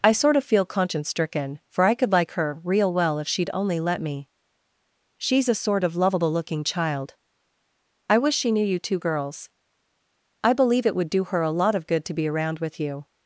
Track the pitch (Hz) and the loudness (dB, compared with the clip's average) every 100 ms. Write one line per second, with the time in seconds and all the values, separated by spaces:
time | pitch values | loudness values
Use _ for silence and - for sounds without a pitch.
0 | 214 220 294 294 - 208 - - 185 156 | 4 4 4 2 2 0 2 -2 -2 -2
1 | 151 - 160 156 139 151 _ - 190 233 | -4 -4 -2 -2 -6 -8 _ 2 2 2
2 | 226 185 170 - 151 147 175 202 196 175 | 2 2 0 -2 -4 -4 0 2 2 2
3 | 170 151 147 - 170 - 196 165 170 175 | 0 0 -4 -4 -2 -2 -2 -2 -2 -2
4 | 156 139 143 _ _ _ _ _ _ _ | -4 -6 -10 _ _ _ _ _ _ _
5 | _ _ - 262 247 220 - 202 180 170 | _ _ 0 2 2 0 0 0 0 0
6 | 185 185 165 165 - 156 151 180 160 139 | 0 2 0 -2 -4 -4 -4 -4 -4 -4
7 | 135 _ _ _ _ _ _ _ _ _ | -8 _ _ _ _ _ _ _ _ _
8 | - 220 294 294 240 214 208 180 - 185 | 2 4 4 0 0 0 0 -2 -2 -2
9 | 170 151 139 - - _ _ _ _ _ | 0 -2 -4 -10 -16 _ _ _ _ _
10 | _ _ _ _ 220 254 254 247 233 180 | _ _ _ _ 0 4 4 4 2 0
11 | 165 190 185 175 160 165 196 208 160 165 | 0 0 0 0 0 2 0 0 0 -2
12 | - 160 156 156 160 160 160 - 147 143 | -2 -4 -2 -2 -2 -4 -6 -4 -6 -6
13 | 147 _ | -12 _